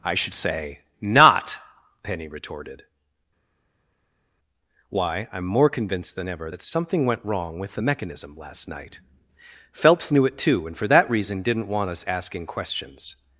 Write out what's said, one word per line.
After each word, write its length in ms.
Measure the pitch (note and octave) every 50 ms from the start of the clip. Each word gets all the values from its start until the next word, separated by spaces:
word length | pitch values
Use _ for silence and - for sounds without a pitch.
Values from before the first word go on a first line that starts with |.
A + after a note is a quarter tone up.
| -
"I 120 | F2+ F2
should 180 | F2+ - - -
say 460 | - - E2+ E2 D#2+ D#2 D2 D2 - _ _ _ _
not!" 580 | G#2+ G2+ A2 C3+ D#3 C#3+ F#2 - - - - - - - - _ _ _ _ _ -
Penny 240 | - F#2+ E2 E2
retorted. 560 | D2+ D2+ D2+ - - E2 D2 D2 C2+ C2+ - - _ _ _ _ _ _ _ _ _ _ _ _ _ _ _ _ _ _ _ _ _ _ _ _ _ _ _ _ _ _ _ _ _ _ _ _ _ _ _ _ _
"Why, 380 | - G2 F2+ E2 E2+ F#2 - -
I'm 120 | - F#2 F2+
more 260 | F#2 G2 B2 D3 D3
convinced 460 | C#3+ C3 A2 F#2 G2 F2+ F2 - -
than 120 | - F2+ F#2
ever 220 | F2+ D#2+ D#2+
that 140 | D#2+ F#2 -
something 440 | - - - E3 E3+ - - E3+ C3+
went 200 | B2 A#2 A#2 -
wrong 340 | G#2 G#2+ F#2 E2+ E2 D#2+ F2
with 160 | G2 G2 -
the 60 | -
mechanism 580 | G#2+ C#3 C#3+ - G#2+ F2 D2 - - C#2+ D2
last 300 | D#2 D2+ C#2+ - - -
night. 340 | - D#2 C#2+ D2 - - - _ _ _ _ _ _ _ _ - - - - - _
Phelps 400 | _ - - D#3 F3 E3+ - -
knew 140 | D3 C#3 C3
it 120 | C3 -
too, 300 | - - D#3+ C3 F2+ D#2+
and 100 | D#2+ E2
for 100 | - G#2+
that 220 | G#2 C#3 E3 - -
reason 340 | A#2+ A2 G2+ - G2+ F#2+ F#2
didn't 240 | A#2 A#2 A2+ G#2+
want 240 | G2 G#2 G#2 G2+ F#2
us 140 | F2 - -
asking 420 | - F#2 F2+ E2+ - - F2+ E2+
questions!" 680 | - - - G#2 - - - - C2+ C2+ - - - - _ _ _ _